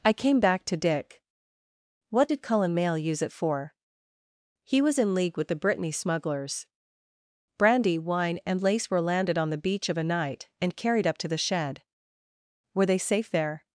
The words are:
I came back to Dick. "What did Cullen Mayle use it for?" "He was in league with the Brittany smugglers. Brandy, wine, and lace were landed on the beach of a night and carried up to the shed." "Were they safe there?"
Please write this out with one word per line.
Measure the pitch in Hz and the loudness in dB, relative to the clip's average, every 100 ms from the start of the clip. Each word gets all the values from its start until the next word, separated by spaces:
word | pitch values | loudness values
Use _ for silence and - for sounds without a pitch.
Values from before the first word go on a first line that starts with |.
I | 220 | 2
came | 220 269 277 | 2 2 4
back | 202 185 | 4 2
to | - 170 | -2 -2
Dick. | 170 147 - - _ _ _ _ _ _ _ _ _ | 0 0 -4 -20 _ _ _ _ _ _ _ _ _
"What | 220 285 | 2 2
did | 294 | 0
Cullen | - 220 185 | 0 0 2
Mayle | 170 175 160 | 0 0 0
use | 156 156 | -2 -2
it | - | -4
for?" | - 165 143 143 _ _ _ _ _ _ _ _ _ | -2 -2 -2 -6 _ _ _ _ _ _ _ _ _
"He | _ 262 | _ 2
was | 294 285 | 2 2
in | 214 | 2
league | 185 180 160 | 0 -2 -2
with | 156 | -4
the | 160 | -2
Brittany | 196 - 170 | -2 -2 -4
smugglers. | 151 180 165 156 143 139 - - _ _ _ _ _ _ _ _ - | -4 -4 -4 -4 -6 -6 -10 -12 _ _ _ _ _ _ _ _ 2
Brandy, | 208 247 202 165 | 4 4 2 0
wine, | 165 175 175 170 | -2 -2 -2 -2
and | - 185 | -4 0
lace | 190 220 - | 2 0 0
were | 180 | 0
landed | 170 180 185 165 | 0 0 0 0
on | 156 | 0
the | 151 | -2
beach | 185 196 - | -2 -4 -4
of | 165 | -2
a | |
night | 160 170 143 - - _ | -2 -2 -4 -8 -16 _
and | 180 - | -4 -2
carried | 233 233 175 | 0 2 0
up | - | -2
to | 160 | -4
the | 160 | -4
shed." | - 180 147 135 _ _ _ _ _ _ _ _ _ | -2 -2 -4 -8 _ _ _ _ _ _ _ _ _
"Were | 190 190 | 0 2
they | 185 | 2
safe | - 208 226 | 0 -2 0
there?" | 170 151 156 _ | -2 -2 -6 _